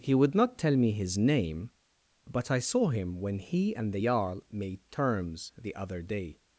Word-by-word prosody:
He 135 - +3
would 140 +1 +6
not 245 +3 +4
tell 155 -4 +3
me 120 -4 +5
his 95 -3 -2
name, 105 - +2 0.6
but 125 +3 -3
I 130 - +3
saw 230 - +3
him 90 -7 -3
when 100 0 -3
he 180 - -1
and 110 -3 -3
the 100 +1 -2
jarl 100 -6 +1
made 100 -2 -7
terms 95 - -2
the - - -9
other 95 -3 -7
day. 90 -4 -7
105 Hz, 190 wpm, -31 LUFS, 95-135 Hz, 0.6 s, would